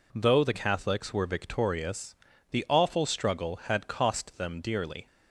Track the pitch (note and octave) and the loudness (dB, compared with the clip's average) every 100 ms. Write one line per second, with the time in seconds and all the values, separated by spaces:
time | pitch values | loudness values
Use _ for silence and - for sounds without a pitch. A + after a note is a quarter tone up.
0 | _ A2+ A#2 C3+ C#3 - G#2 G2 - G2 | _ 2 6 6 4 0 0 0 0 -2
1 | - G#2 F2+ F2+ - - A2 E2 D#2+ G2+ | -2 -2 0 -2 -4 0 0 0 -4 -6
2 | - - _ _ _ B2 - D3 F3 E3+ | -12 -18 _ _ _ -4 2 2 4 0
3 | D3+ - G#2+ F2 E2+ E2+ - G#2+ - - | -2 0 -2 0 -4 -6 -2 -2 -2 0
4 | A#2+ - - - F2 E2+ F#2+ A2 E2 - | 0 0 -10 -8 -6 -4 -4 -4 -4 -8
5 | - _ _ | -16 _ _